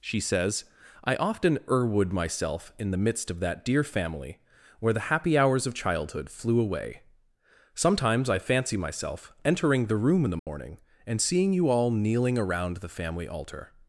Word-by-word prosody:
she - - -3
says, - - 0 0.4
"I - - +3
often 180 -9 +1
erwood 110 -7 +2
myself 85 -3 -3
in 100 -3 -3
the 90 - -2
midst 115 +2 0
of 85 - -9
that 90 -2 -3
dear 130 +4 +3
family, 80 - -6 0.4
where 115 0 +2
the 115 +6 -4
happy 155 0 +3
hours 130 -1 +4
of 125 - -5
childhood 80 -9 -3
flew 115 +1 0
away. 105 -6 -3 0.7
Sometimes 130 - +3
I 95 - +2
fancy 130 +3 +1
myself 85 -8 -6
entering 145 -5 +3
the 110 - 0
room 145 - +3
in - - 0
the 90 - -3
morning, 75 -4 -11 0.3
and 115 -2 -3
seeing 180 - +3
you 180 -3 +3
all 120 -1 +3
kneeling 120 +3 +1
around 90 -4 -2
the 85 - -11
family 85 0 -7
altar. - - -11
115 Hz, 175 wpm, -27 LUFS, 90-130 Hz, 0.7 s, hours